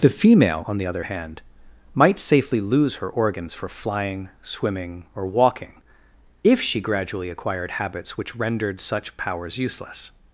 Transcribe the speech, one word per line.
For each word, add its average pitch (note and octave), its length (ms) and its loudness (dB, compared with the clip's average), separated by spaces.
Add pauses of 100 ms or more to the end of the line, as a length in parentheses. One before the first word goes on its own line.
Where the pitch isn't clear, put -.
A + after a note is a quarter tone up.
The C#3+ 80 8
female, B2+ 560 6
on G2+ 120 -2
the F#2+ 100 -2
other F2 180 -4
hand, E2 380 -8 (540)
might F3 240 6
safely C3 420 2
lose B2+ 360 2
her F#2+ 120 -8
organs F#2+ 460 -2
for F#2+ 120 -10
flying, G2 600 -6 (140)
swimming, F2+ 600 -6 (100)
or F#2+ 100 -6
walking, A#2+ 560 0 (640)
if B3 180 6
she - 180 -2
gradually F#2+ 520 -2
acquired F2+ 400 -4
habits F2 480 -6
which - 180 -8
rendered A2 460 -2
such - 360 -4
powers F2 400 -6
useless. - 540 -6 (220)